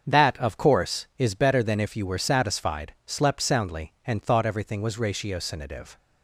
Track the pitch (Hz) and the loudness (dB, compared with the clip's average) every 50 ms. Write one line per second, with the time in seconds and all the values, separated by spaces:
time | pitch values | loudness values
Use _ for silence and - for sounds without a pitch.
0 | _ 139 127 143 151 131 - - 131 110 - - - 156 131 95 85 - - - | _ 4 6 6 6 6 4 0 -2 -2 -2 4 4 6 6 6 2 -2 -6 -8
1 | - _ _ - 131 110 98 _ 143 135 135 127 110 107 107 104 107 - - 113 | -8 _ _ -2 -2 -2 0 _ 2 2 4 2 2 0 0 0 -2 -2 -4 -6
2 | 101 92 92 92 - - 143 131 127 104 - - - 85 78 76 76 - - _ | -4 -4 -4 -4 0 2 2 2 2 0 -4 -4 -4 -4 -4 -4 -10 -12 -16 _
3 | _ - - - 147 143 - - - - 151 120 104 87 82 80 80 - _ _ | _ -10 -2 0 0 0 0 0 -2 0 0 0 0 -4 -6 -8 -10 -10 _ _
4 | _ - 117 101 - - 120 113 110 113 98 110 98 - 110 101 104 113 101 117 | _ -4 -4 -4 0 2 2 2 2 0 -2 -4 -6 -4 -6 -4 -4 -4 -4 -2
5 | 117 104 98 - - 104 92 85 - - - 78 73 71 - - - - - _ | -2 -2 -2 -4 -6 -6 -6 -6 -6 -6 -8 -8 -10 -10 -12 -14 -14 -16 -20 _
6 | _ _ _ _ | _ _ _ _